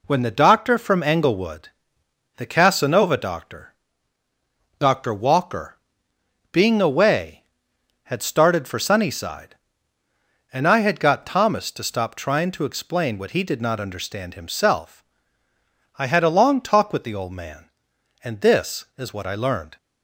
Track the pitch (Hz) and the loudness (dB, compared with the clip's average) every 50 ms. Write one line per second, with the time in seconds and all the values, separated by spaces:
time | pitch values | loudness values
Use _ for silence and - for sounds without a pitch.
0 | _ - 147 131 123 117 104 - 147 175 214 220 - - 247 226 - - 196 180 | _ -2 -2 0 0 -2 2 4 6 6 6 6 4 -2 -2 -2 2 0 0 0
1 | 147 147 156 170 151 139 110 95 92 82 78 80 - - _ _ _ _ _ _ | 2 0 0 2 2 0 0 -2 -6 -8 -10 -14 -18 -20 _ _ _ _ _ _
2 | _ _ _ _ _ _ _ - 123 - - 165 175 190 - - 147 139 160 202 | _ _ _ _ _ _ _ -12 -12 -2 4 6 6 6 6 2 0 4 4 4
3 | 208 175 170 - - 98 87 78 - _ - 78 - - _ _ _ _ _ _ | 4 4 0 -2 -2 -6 -8 -8 -12 _ -20 -20 -20 -20 _ _ _ _ _ _
4 | _ _ _ _ _ _ _ _ _ _ _ _ _ _ _ _ 147 135 127 - | _ _ _ _ _ _ _ _ _ _ _ _ _ _ _ _ 2 2 2 0
5 | - 127 107 98 107 135 156 180 - - - 85 76 - _ _ _ _ _ _ | -2 -6 -6 -2 2 2 2 2 2 -2 -10 -10 -10 -12 _ _ _ _ _ _
6 | _ _ _ _ _ _ _ _ _ _ - 165 196 233 226 208 196 156 127 156 | _ _ _ _ _ _ _ _ _ _ 0 2 2 4 4 2 2 2 2 2
7 | 202 220 160 104 82 78 76 _ _ _ _ _ _ _ _ _ _ _ _ _ | 2 2 2 0 -4 -8 -16 _ _ _ _ _ _ _ _ _ _ _ _ _
8 | _ - 127 113 - - - 160 156 175 175 165 131 - - 117 - - 196 220 | _ -10 -10 -8 -8 -4 2 4 4 4 4 0 -4 -6 -8 -6 0 2 2 2
9 | 214 147 - - - 87 76 76 80 _ _ _ _ _ _ _ _ _ _ _ | 2 -2 -6 -8 -10 -10 -10 -12 -18 _ _ _ _ _ _ _ _ _ _ _
10 | _ _ _ _ _ _ _ _ _ _ - 131 135 170 208 233 202 214 175 - | _ _ _ _ _ _ _ _ _ _ -8 -2 2 2 2 4 2 0 -2 2
11 | - 147 135 - - - - 180 214 220 151 92 - - - - - - - 123 | 2 2 2 2 -4 -4 0 0 2 2 0 -4 -8 -10 -12 -10 -10 -6 -4 -4
12 | 117 113 - - - 143 139 151 170 185 180 - 156 123 - - - _ 160 180 | -4 -4 -6 -8 -4 -2 -2 -2 -2 -4 -4 -4 -6 -6 -6 -10 -10 _ -4 -2
13 | 170 131 107 95 98 95 - 175 190 185 156 113 120 117 113 104 101 98 90 92 | -2 -2 -4 -6 -8 -6 -4 -4 -4 -4 -4 -4 -2 -4 -4 -4 -6 -8 -8 -10
14 | - - - 101 92 87 - - 82 80 - - - 214 - 82 80 - - _ | -12 -12 -10 -12 -12 -12 -14 -16 -14 -12 -4 0 0 0 0 0 -4 -14 -20 _
15 | _ _ _ _ _ _ _ _ _ _ _ _ _ _ _ _ _ _ _ - | _ _ _ _ _ _ _ _ _ _ _ _ _ _ _ _ _ _ _ -8
16 | 139 123 156 175 165 160 165 190 233 277 285 254 - - - 208 208 208 - 139 | -4 0 0 2 2 4 4 4 4 4 2 0 0 2 2 2 2 2 -4 -6
17 | - 120 104 98 92 92 92 92 85 78 76 78 _ _ _ _ _ _ _ _ | -6 -6 -8 -8 -8 -8 -10 -12 -12 -14 -16 -18 _ _ _ _ _ _ _ _
18 | _ _ _ _ - 120 113 101 - 226 226 117 - - - - - _ _ - | _ _ _ _ -12 -12 -8 0 2 2 2 2 0 -4 -12 -14 -14 _ _ -12
19 | 131 110 - 104 95 92 101 104 120 135 127 90 78 73 - _ _ _ _ _ | -12 -10 -10 -8 -8 -6 -6 -4 -2 -2 -2 -4 -6 -12 -20 _ _ _ _ _